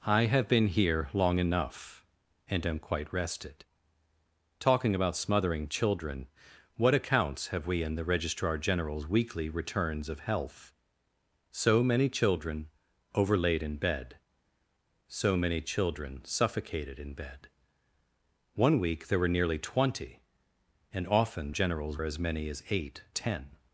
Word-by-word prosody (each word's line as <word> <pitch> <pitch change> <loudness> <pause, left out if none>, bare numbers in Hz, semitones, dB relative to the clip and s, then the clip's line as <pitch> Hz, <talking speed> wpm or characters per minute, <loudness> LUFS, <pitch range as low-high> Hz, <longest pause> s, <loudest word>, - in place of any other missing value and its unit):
"I 105 +2 +5
have 125 -1 +3
been 110 -1 +5
here 85 -5 +2
long 90 -3 +3
enough, 90 0 -2 0.4
and 90 -4 -2
am 80 -2 -1
quite 75 -1 -5
rested. 85 -2 -5 0.9
Talking 130 -5 +4
about 95 -2 0
smothering 85 -5 0
children, 80 - -2 0.5
what - - +5
accounts 70 -3 +1
have 80 - -5
we 90 -2 0
in 80 -1 -4
the 80 0 -4
registrar 85 -2 0
general's 75 -3 -1
weekly 105 -3 0
returns 80 -1 -3
of 80 - -7
health! - - -5 0.8
So 115 +1 +4
many 125 +2 +4
children 80 - 0 0.4
'overlaid 90 -5 +3
in 75 -1 -5
bed,' 75 -6 -2 0.9
so 100 -3 +1
many 90 -2 +1
children 75 -7 -3
'suffocated 70 -4 -2
in 70 0 -11
bed.' - - -13 1.0
One - - +5
week 85 -2 -3
there 95 - +2
were 90 0 +2
nearly 85 -3 +2
twenty; 130 - -1 0.7
and 95 -1 -3
often 105 -8 +2
general's 75 -3 -1
are - - -2
as 75 0 -4
many 80 -3 -3
as 75 0 -8
eight 95 -10 -4
ten. 70 +2 -4
85 Hz, 135 wpm, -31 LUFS, 75-100 Hz, 1.0 s, I